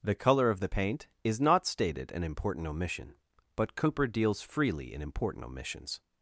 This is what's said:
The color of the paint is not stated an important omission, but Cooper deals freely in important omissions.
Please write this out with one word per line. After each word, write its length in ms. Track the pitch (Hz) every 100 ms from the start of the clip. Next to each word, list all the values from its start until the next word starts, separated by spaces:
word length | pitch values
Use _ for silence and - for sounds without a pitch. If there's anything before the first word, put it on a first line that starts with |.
The 120 | 107
color 340 | 101 131 135 123
of 100 | 95
the 100 | 95
paint 400 | 110 95 139 - _
is 180 | 113 110
not 240 | 147 180 -
stated 440 | - 95 67 65
an 120 | -
important 420 | 82 76 104 67 82
omission, 500 | 76 87 - 57 - _ _ _
but 220 | - 110 -
Cooper 300 | 156 143 135
deals 340 | 110 110 101
freely 540 | - - 139 78 62
in 80 | 71
important 420 | 76 - 107 -
omissions. 600 | 60 64 - - - - _ _